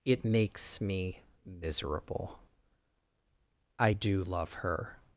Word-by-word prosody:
It 130 Hz, -3 st, +1 dB
makes 110 Hz, -2 st, +5 dB
me 95 Hz, -3 st, -5 dB, 0.2 s
miserable. 85 Hz, -5 st, -5 dB, 1.4 s
I 110 Hz, -, +5 dB
do 100 Hz, -2 st, +1 dB
love 85 Hz, -2 st, -5 dB
her. -, -, -5 dB
95 Hz, 95 wpm, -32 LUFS, 90-110 Hz, 1.4 s, makes